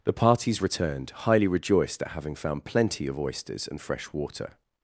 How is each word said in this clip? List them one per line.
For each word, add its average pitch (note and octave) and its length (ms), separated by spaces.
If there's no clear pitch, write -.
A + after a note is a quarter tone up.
The - 100
parties A#2 500
returned, D2 480
highly G#2+ 380
rejoiced F2 540
at - 100
having D2+ 220
found D2 300
plenty A2 440
of C#2 120
oysters - 480
and D2+ 140
fresh - 320
water. C#2+ 400